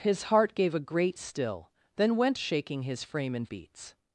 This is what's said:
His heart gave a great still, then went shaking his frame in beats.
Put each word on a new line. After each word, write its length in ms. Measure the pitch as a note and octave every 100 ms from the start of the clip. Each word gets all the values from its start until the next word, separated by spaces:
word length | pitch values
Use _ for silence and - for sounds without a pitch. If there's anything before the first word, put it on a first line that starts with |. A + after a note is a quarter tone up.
His 200 | G#3+ F#3+
heart 320 | - G#3+ A3
gave 180 | - F#3
a 60 | D#3+
great 400 | C#3+ E3+ F3+ -
still, 540 | - - A#2 F#2 - _ _ -
then 180 | G#3+
went 240 | A3+ B3+ C4
shaking 460 | - D3+ - C#3
his 200 | C3 B2
frame 320 | - D#3 C3
in 120 | B2
beats. 500 | A#2 G2 D#2 - - _ _